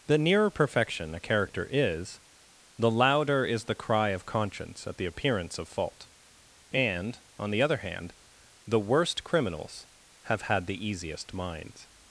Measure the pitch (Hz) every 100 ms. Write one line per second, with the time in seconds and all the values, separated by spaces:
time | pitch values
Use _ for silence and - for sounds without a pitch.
0 | - 156 160 202 214 - 147 123 113 -
1 | 80 - - 107 95 - 85 135 123 80
2 | 95 - - - - - - - 117 113
3 | 131 147 147 139 120 113 - 107 - 107
4 | 107 92 - 113 104 - - - - -
5 | 113 - 143 107 82 - 82 - 92 -
6 | - - - - - - - 135 123 87
7 | 104 - - - 104 104 147 143 95 90
8 | 85 - - - - - - 113 101 143
9 | 170 - - 170 110 78 - - - -
10 | - - - 110 - 101 87 95 107 95
11 | 85 76 - 92 90 80 - - - -
12 | -